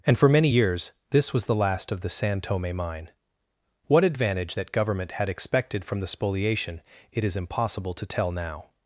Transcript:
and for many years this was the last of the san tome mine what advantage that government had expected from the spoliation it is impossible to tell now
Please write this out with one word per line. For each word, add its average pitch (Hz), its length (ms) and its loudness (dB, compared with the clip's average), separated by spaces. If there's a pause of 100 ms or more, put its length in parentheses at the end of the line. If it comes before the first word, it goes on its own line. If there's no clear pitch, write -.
and 123 120 6
for 143 120 6
many 151 200 6
years 110 460 2 (180)
this - 220 2
was 120 120 0
the 113 100 0
last 98 360 0
of 95 100 -4
the 90 80 -4
san 101 320 0
tome 90 340 -2
mine 85 340 -6 (760)
what 160 160 6
advantage 107 540 0
that - 180 -6
government 104 400 0
had 98 160 -2
expected - 560 -2
from 101 160 -4
the 95 60 -4
spoliation 101 760 -2 (320)
it 110 100 -2
is 98 140 0
impossible 95 560 -4
to - 120 -8
tell 92 280 -2
now 82 340 -8 (180)